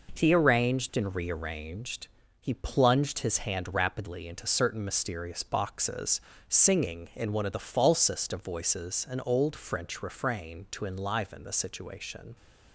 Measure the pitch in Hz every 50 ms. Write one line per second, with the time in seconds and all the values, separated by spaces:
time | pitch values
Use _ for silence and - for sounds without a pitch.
0 | _ - - - - 156 170 175 156 139 120 120 120 123 127 131 - - - 127
1 | 104 98 92 92 87 87 85 80 80 80 80 78 76 80 82 101 123 - - -
2 | - - - - _ _ _ _ _ - 120 - - - - 147 131 120 127 139
3 | 143 143 - - - 117 - - - 113 95 92 87 90 92 95 92 92 - -
4 | 95 87 87 90 82 85 87 - - - - - 131 117 - 110 101 98 - -
5 | - - 87 85 85 87 85 - - _ - 104 101 - - - - - - -
6 | - - - - - - - - - - - - - 196 190 180 127 87 82 85
7 | 85 - - - 117 104 104 107 101 98 - - - - - 123 123 151 170 -
8 | - - 92 - - - 107 90 - 98 87 82 87 - - 90 85 90 - -
9 | - - 127 127 - 123 123 127 143 156 156 - - - - 85 85 - - -
10 | - 90 - - - 131 120 101 82 80 82 85 82 - - - 107 95 92 95
11 | 98 98 107 113 101 - - - - 95 95 - - 95 - - 92 87 85 90
12 | - - - - - - 120 - - - - _ _ -